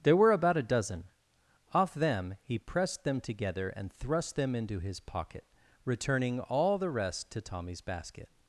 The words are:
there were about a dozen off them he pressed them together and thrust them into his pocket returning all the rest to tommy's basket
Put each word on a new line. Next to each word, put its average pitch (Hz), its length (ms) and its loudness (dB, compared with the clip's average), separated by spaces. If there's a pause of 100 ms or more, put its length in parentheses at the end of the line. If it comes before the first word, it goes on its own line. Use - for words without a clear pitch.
there 147 120 8
were 214 160 8
about 175 260 4
a 143 60 0
dozen 110 420 -2 (680)
off 180 220 2
them 95 480 0
he 117 160 -4
pressed - 460 -2
them 135 160 0
together 95 500 -2
and 98 220 -8
thrust 156 440 -4
them 131 200 0
into 107 240 -2
his 95 200 -6
pocket - 440 -8 (400)
returning 127 560 0
all 165 380 2
the 185 120 0
rest 104 420 -2
to 113 100 -4
tommy's 87 400 -8
basket - 480 -8 (200)